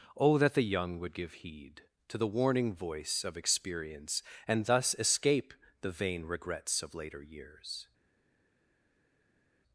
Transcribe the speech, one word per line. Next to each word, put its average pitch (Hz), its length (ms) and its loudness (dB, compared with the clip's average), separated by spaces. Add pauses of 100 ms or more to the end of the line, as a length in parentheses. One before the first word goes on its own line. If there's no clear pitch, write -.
(140)
Oh, 151 220 6
that 143 160 4
the 135 100 4
young 90 360 0
would 87 140 -6
give 87 220 -8
heed 76 480 -16 (240)
to - 100 -8
the 110 100 2
warning 123 460 4
voice 82 500 -4
of 87 140 -6
experience, 78 840 -2 (260)
and 110 180 2
thus 123 340 4
escape 139 540 2 (280)
the 98 100 -4
vain 90 340 -4
regrets 85 580 -4
of 76 100 -14
later 76 300 -10
years! 73 640 -14 (1900)